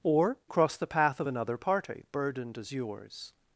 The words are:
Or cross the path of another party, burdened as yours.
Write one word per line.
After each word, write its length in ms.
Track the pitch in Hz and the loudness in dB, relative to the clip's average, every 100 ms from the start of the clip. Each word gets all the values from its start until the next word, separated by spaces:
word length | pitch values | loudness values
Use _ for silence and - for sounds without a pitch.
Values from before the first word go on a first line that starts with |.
Or 340 | 175 151 185 269 | 4 4 4 0
cross 300 | _ - 156 | _ 2 2
the 120 | - 160 | 2 -2
path 340 | 160 151 - | 4 2 2
of 80 | 143 | -4
another 320 | 123 117 120 | -2 -4 -2
party, 480 | - 196 - - - | 0 0 -2 -14 -8
burdened 440 | 143 139 131 120 117 | -4 -4 -4 -8 -10
as 160 | 104 | -8
yours. 600 | 135 117 104 107 - - _ _ | -6 -6 -8 -14 -16 -18 _ _